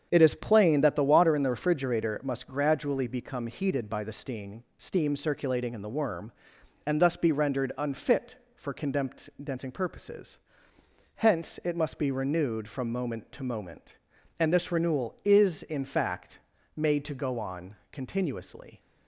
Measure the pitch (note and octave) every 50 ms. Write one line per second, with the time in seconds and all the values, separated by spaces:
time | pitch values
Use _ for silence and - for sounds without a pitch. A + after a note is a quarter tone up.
0 | _ _ F3 E3+ D#3+ D3+ - - - - G#3+ A3 G3+ E3+ D3+ C#3+ C#3 D3 - -
1 | C#3 C#3 D3 E3 F3+ E3 D3+ D3 C#3 C3 B2 - - F3+ F3 C3+ C3+ B2+ A#2+ A2
2 | G#2 A2 G#2+ - - C3+ B2 - - - C3 C#3 C#3+ D3+ D#3 C#3 - C#3+ C#3 C3+
3 | C3 A#2 A#2+ B2 - - C#3 B2+ A#2 A2+ - - F#3+ G3 D3 C3 A2 G2+ A2 G#2+
4 | G#2+ G#2 A2 - - - B2 G#2+ G2+ G2 G2+ A2+ - _ _ _ - - - F#3
5 | D#3 D3 D3 C#3 - D#3 C#3+ - - C3 B2+ B2 A#2+ A#2 A#2+ G#2+ G2 G#2+ A#2 D3+
6 | D3 A#2 F#2 E2+ G2 A2+ _ _ _ - - - - _ _ _ _ D3+ D3+ D3+
7 | F3 E3+ - - - E3 D3 C#3 D3 C#3+ C3 C#3 C3+ B2 - - D3 D3 C3+ -
8 | - - A#3 - - - - - _ _ _ _ - D3 C3 - D#3 C#3+ C3 C#3+
9 | C3+ C3 - - - - _ - C#3+ C#3+ C3 B2 - C3 - - F#3 E3+ - -
10 | - - - - - - - _ _ _ _ _ _ _ _ - _ _ _ _
11 | _ _ _ - - A3 F3+ E3 E3 - - - - F3 E3+ E3+ E3 - - -
12 | D3+ C#3 C3 C3 C3+ C#3 D3+ E3 D3+ B2 A2+ A2 G#2+ G#2+ - - B2 A#2 A#2 B2
13 | B2 A#2+ A#2 A2+ - _ - - C3+ B2 A#2+ A2 G2 F2 D#2+ - _ - - _
14 | _ _ _ _ _ _ _ _ E3 D#3 E3 F3+ - - F3 E3 E3+ E3+ D#3 C#3
15 | B2 A2 - _ _ G3+ G3+ G#3 G#3 F#3+ D#3+ - - - D#3 C#3 C3+ C3+ - D#3+
16 | C3 G2+ F#2 - - _ - - _ _ _ _ _ _ _ D#3 D3+ D3+ D3 D3
17 | C#3+ - C#3+ B2+ C#3 C3 B2 A#2 G#2+ F#2+ F#2 F2 F2 F#2+ G#2+ _ _ _ - C#3+
18 | C3 - - G3 F#3+ D3+ A2+ F#2 F2 - - - - - A#2+ - _ _ _ _
19 | _